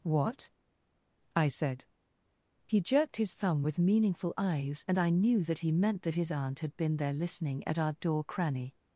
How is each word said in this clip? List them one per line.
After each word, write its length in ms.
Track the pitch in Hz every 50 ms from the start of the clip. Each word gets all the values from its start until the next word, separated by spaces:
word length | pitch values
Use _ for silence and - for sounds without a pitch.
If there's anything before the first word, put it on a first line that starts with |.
| _
"What?" 460 | 170 156 151 139 226 262 - - - _ _ _ _ _ _ _ _ _ _ _ _ _ _ _ _ _
I 100 | 160 156
said. 400 | 143 - - 156 139 127 131 - _ _ _ _ _ _ _ _ _ _ _ _ _ _ _ _
He 140 | _ 214 208
jerked 340 | 170 - 254 285 311 294 -
his 200 | - 220 190 -
thumb 280 | - - 190 160 147
with 160 | 139 151 147 -
meaningful 560 | 170 185 208 220 220 202 175 - - 170 -
eyes, 480 | - 196 190 160 143 139 139 151 - - -
and 100 | 185 185
I 100 | 175 170
knew 360 | 170 180 202 240 247 214 165
that 140 | 151 160 -
he 120 | - 160
meant 320 | 156 170 196 214 214 180
that 140 | - 165 160
his 160 | 175 175 160
aunt 280 | 160 143 139 135 135 -
had 160 | 160 147 -
been 200 | - 165 156 156
there 160 | 147 147 143
listening 500 | 143 147 170 175 - - 160 143 131 135 -
at 120 | - 156 165
our 140 | 156 156
door 320 | 151 _ - 170 156 156 147
cranny. 500 | - - - 175 156 135 127 127 131 _ _ _ _ _